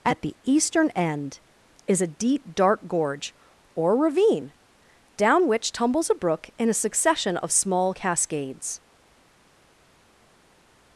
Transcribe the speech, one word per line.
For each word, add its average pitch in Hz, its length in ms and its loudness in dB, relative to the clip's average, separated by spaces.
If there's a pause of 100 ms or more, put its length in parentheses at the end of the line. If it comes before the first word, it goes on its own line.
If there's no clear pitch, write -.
At - 200 0
the - 120 -6 (100)
eastern 311 500 2
end 151 460 -4 (460)
is 185 140 2
a 180 60 0
deep, 208 480 -2
dark 190 320 2
gorge, 151 480 -4 (400)
or 170 200 2
ravine, 285 560 2 (640)
down 285 320 4
which 226 240 0
tumbles 247 380 -2
a 440 60 2
brook 165 420 -4
in 233 120 0
a 220 40 0
succession 214 640 0
of - 140 -4
small 185 420 0
cascades. 160 880 -6 (2250)